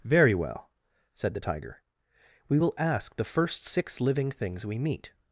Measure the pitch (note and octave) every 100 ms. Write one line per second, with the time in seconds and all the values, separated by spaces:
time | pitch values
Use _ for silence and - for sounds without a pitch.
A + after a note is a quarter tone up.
0 | A2+ E3 C#3 F#2 D2 A1 - _ _ _
1 | _ - G#2 G2 - D#2 - - _ _
2 | _ _ _ _ _ D3 E3 - E3 D3+
3 | - - G#2+ - E3+ - - - - -
4 | B2 C3+ C3+ - G2+ F2+ G#2 A2 C#3 -
5 | - _ _